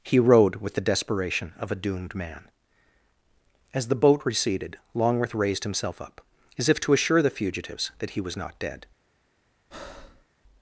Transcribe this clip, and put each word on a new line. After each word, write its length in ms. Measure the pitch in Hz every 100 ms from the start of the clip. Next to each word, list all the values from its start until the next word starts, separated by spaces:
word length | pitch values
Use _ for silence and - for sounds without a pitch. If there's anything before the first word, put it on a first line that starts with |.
He 140 | - 127
rowed 400 | 120 120 98 92
with 160 | 98
the 80 | -
desperation 720 | 98 95 - 101 92 - - -
of 140 | 95
a 40 |
doomed 400 | 95 101 95 92
man. 300 | 98 85 71 - _ _ _ _ _ _ _ _ _ _ _ _
As 140 | 135 117
the 80 |
boat 260 | 123 143 143
receded, 520 | 135 113 - 95 - - _
Longworth 420 | 120 117 120 120
raised 280 | 110 101 95
himself 380 | 104 95 92 -
up, 200 | - - _ _ _ -
as 120 | 127
if 100 | 151
to 120 | -
assure 280 | 139 - 165
the 80 | 139
fugitives 640 | - 98 87 - - - -
that 120 | 104
he 100 | -
was 140 | 90
not 220 | 95 80 -
dead. 260 | 90 69 - _ _ _ _ _ _ _ _ - - - - - _ _ _ _